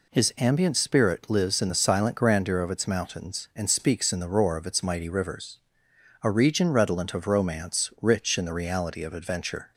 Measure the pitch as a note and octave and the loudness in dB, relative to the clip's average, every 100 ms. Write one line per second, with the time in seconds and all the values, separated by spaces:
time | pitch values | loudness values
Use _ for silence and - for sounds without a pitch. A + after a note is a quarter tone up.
0 | _ - A2 - B2 C#3+ F3+ B2+ - C#3+ | _ 0 0 2 2 2 2 0 2 4
1 | G#2 E2 - G#2+ F#2 - F#2+ F2 - G2 | 4 2 0 2 2 0 -2 0 2 2
2 | G#2+ - A#2 G#2 F#2+ F#2 F2 F#2 - F#2 | 0 2 2 4 2 -2 -2 -4 -2 -4
3 | E2+ - E2+ - - - G#2 - C#3+ A#2 | -4 -10 -10 -12 -12 -8 -2 0 0 0
4 | - F#2 F2 G2+ G2 D#2+ D#2 - F#2 E2+ | -2 -2 0 2 2 0 -4 -4 -2 -4
5 | E2 F#2+ F2+ C#2+ - - _ _ _ _ | -2 -4 -4 -8 -14 -18 _ _ _ _
6 | _ _ A2+ G#2 C#3 - F3+ C3 G2+ F2+ | _ _ 0 4 4 4 2 4 2 0
7 | F#2 F#2+ G2+ G2+ F#2+ D#2+ F2 - - - | -2 -4 0 2 2 -4 -6 -6 -6 -2
8 | G#2+ A2 - - F2 E2+ F2 F#2 E2+ E2 | 2 2 0 -2 -2 -4 -2 -2 -2 -6
9 | D#2+ E2+ F2 F2+ - D#2+ - | -8 -8 -6 -6 -6 -8 -10